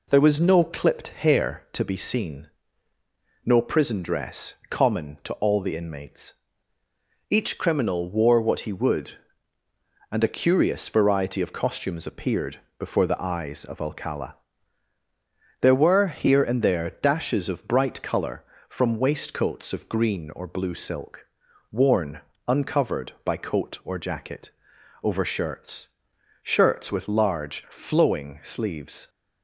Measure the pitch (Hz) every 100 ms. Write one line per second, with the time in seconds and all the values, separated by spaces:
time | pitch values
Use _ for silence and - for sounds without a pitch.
0 | _ 143 151 147 175 185 165 - 156 -
1 | - - 160 127 64 73 _ - 101 95
2 | - 127 87 71 78 _ _ _ _ _
3 | _ _ _ _ - 120 117 156 139 104
4 | 87 80 64 - - - _ - 131 101
5 | 76 73 - - 104 104 92 80 85 73
6 | 71 - - - _ _ _ _ _ _
7 | _ _ _ 214 220 - 170 156 110 90
8 | 87 104 117 120 110 90 - 95 123 85
9 | 71 - _ _ _ _ _ _ _ _
10 | _ 110 113 - 165 185 101 69 - 110
11 | 104 98 95 98 87 - 131 - - 85
12 | - - 131 104 69 - _ _ - -
13 | 87 87 92 87 76 71 - 71 80 73
14 | 82 76 67 - _ _ _ _ _ _
15 | _ _ _ _ _ _ 131 131 160 190
16 | 196 135 139 139 135 123 104 87 85 -
17 | 143 160 - 110 90 87 - 123 135 -
18 | - 110 76 64 _ - _ - 120 110
19 | 131 147 - - 95 - - 90 - 113
20 | 113 95 78 - 87 95 92 85 - 80
21 | - - - _ _ _ _ 110 135 107
22 | 73 78 _ _ - 135 135 147 123 71
23 | 64 - - 82 - 104 - - - 92
24 | 92 76 - - - _ _ _ - -
25 | 104 92 90 - 80 - - - - _
26 | _ _ _ _ - - 170 - - 95
27 | 98 107 104 82 73 - - - - 156
28 | 147 85 71 71 - - 110 80 71 -
29 | - _ _ _